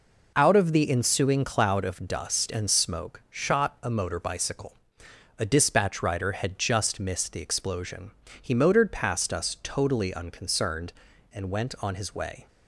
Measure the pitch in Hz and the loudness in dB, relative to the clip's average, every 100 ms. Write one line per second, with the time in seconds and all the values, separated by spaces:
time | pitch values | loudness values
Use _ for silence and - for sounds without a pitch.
0 | _ _ _ - 151 208 170 156 147 127 | _ _ _ 4 6 6 6 4 4 2
1 | 117 - 139 135 131 - 104 98 95 - | 2 2 4 4 2 2 2 2 0 -6
2 | 92 69 - - - 110 104 - - 82 | -6 -6 -4 -4 -2 -4 0 0 0 -4
3 | 85 - _ - - 147 143 - 127 110 | -8 -14 _ -10 -2 0 0 -4 -4 -2
4 | 90 85 92 90 - - - _ _ _ | -2 -4 -4 -4 -6 -6 -12 _ _ _
5 | - - _ - 104 143 - 110 101 - | -20 -20 _ -6 2 4 4 2 2 0
6 | 95 85 90 98 95 95 - 117 - - | -2 0 -2 -2 -6 -2 0 2 0 -2
7 | 95 90 - - 76 - 95 87 87 90 | -4 -4 -6 -8 -4 -4 -2 -4 -6 -10
8 | 101 _ - - - 120 156 214 226 - | -14 _ -20 -16 -2 4 6 6 4 0
9 | 101 87 - 87 - - - - 139 123 | -2 -2 -2 -4 -4 -8 -6 -2 0 2
10 | 95 87 85 - 90 - 101 80 85 - | 0 -4 -10 -10 -6 -2 -2 -2 -8 -12
11 | - - _ 104 95 101 127 - 101 92 | -20 -20 _ -10 -4 -4 -4 -4 -6 -4
12 | 98 - 78 - - _ | -8 -6 -8 -10 -20 _